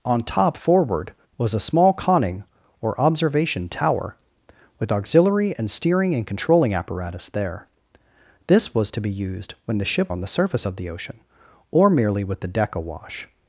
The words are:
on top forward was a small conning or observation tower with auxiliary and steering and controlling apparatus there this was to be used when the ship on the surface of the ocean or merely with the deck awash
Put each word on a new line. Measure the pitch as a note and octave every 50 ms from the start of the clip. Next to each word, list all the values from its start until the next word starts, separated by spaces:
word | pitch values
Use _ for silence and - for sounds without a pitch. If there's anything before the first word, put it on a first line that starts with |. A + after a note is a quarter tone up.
| _
on | B2 B2 A#2
top | A2+ - - F#3+ F#3+ F3+ -
forward | - - - F3 F#3+ E3 A#2 F#2 D#2 - - - _ _ _ _
was | - B2 A2 G2+
a | G#2
small | - - - E3 F3+ F#3+ F#3
conning | - - - F#3 E3 A2 F2+ F2+ - - _ _ _ _ _ _ _
or | - A2+ - -
observation | C3 D#3 D#3+ D#3 E3 D3+ C#3 D3 E3 D#3+ - F#2+ F2+ F2
tower | - - - D#3 C3 - - - - _ _ _ _ _ _ - _ _ _ _ _ _
with | A2 G#2+
auxiliary | G#2+ G2+ G2+ - - E3 F3 G3 G3+ G#3 G#3 G3+ - -
and | A2+ G#2
steering | - - - E3 F3+ F#3 F#3+ F#3 D#3+
and | A#2+ G#2
controlling | - G2+ F#2+ - - E3 F3 D3 A2 G2
apparatus | F2 E2+ - F#2 F#2 F2+ F2 - - - -
there | - G#2 G2+ F2+ F2 F2+ - _ _ _ _ _ _ _ _ _ _ _ _ _ _ _ _
this | - F3 A3 - - _
was | A#2 G#2+ -
to | - G#2+
be | G#2 G#2
used | G2 G2 G2 F#2+ F#2 F#2 F#2 - - _ _
when | - A2
the | G2+ G2
ship | - - - F#3 -
on | F2 F2+
the | F2
surface | - - - F#3 F#3 - A#2 -
of | G2+ F#2+
the | G2 F2+ F2
ocean | E2 F2 - - - - _ _ _ _ _ - _ _ _ _
or | - F3 F#3+ G3+
merely | F#3 C#3+ A2 G#2 G2 G2+ G#2
with | G2 F#2+ -
the | -
deck | F2+ F#2 A2 G#2+ - -
awash | F2+ E2 E2 D#2 - - - - - - _ _ _ _